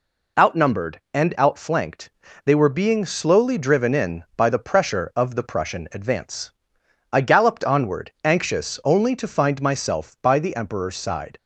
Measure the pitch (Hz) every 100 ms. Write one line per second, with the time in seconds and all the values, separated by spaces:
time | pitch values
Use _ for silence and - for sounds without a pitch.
0 | _ _ _ - 214 165 147 101 82 -
1 | _ 139 165 - 139 - - 160 82 -
2 | - _ - - - 147 147 135 208 220
3 | 190 - 156 190 247 240 131 143 120 143
4 | 92 82 - - 117 117 - 190 - 98
5 | 82 - 127 120 - 92 80 90 80 101
6 | 104 107 - - - _ _ _ _ _
7 | _ 139 127 170 226 220 120 139 113 82
8 | - _ 156 175 - 87 - - 135 185
9 | 233 254 208 - 143 139 139 139 - 82
10 | - _ 127 147 180 120 104 101 92 -
11 | - 82 73 -